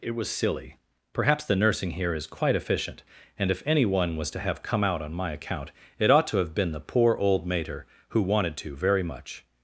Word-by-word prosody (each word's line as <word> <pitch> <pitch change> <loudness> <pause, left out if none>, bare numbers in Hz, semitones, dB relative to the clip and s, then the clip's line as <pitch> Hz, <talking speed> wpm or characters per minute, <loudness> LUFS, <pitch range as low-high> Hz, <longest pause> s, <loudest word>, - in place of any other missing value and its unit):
It 115 - -4
was 115 -2 -3
silly - - -2 0.4
perhaps 150 +1 +3
the 100 - +1
nursing 100 -3 +2
here 85 -1 -2
is 75 -2 -4
quite - - 0
efficient - - -2 0.4
and 95 -1 0
if 95 0 -1
any 155 -3 +4
one 90 -5 +1
was 80 - -3
to - - -7
have - - -3
come 105 -2 0
out 90 -5 +1
on 75 +1 -8
my 90 -2 -3
account 75 -1 -7 0.3
it - - +3
ought - - +7
to - - 0
have 80 - -1
been 90 -3 0
the 75 - -6
poor 120 +8 +3
old 95 -3 +2
mater, 85 -3 -3 0.2
who 110 - +2
wanted 95 -5 +1
to 70 -3 -7
very 95 +4 +2
much. 85 - -9
95 Hz, 225 wpm, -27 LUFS, 80-105 Hz, 0.4 s, ought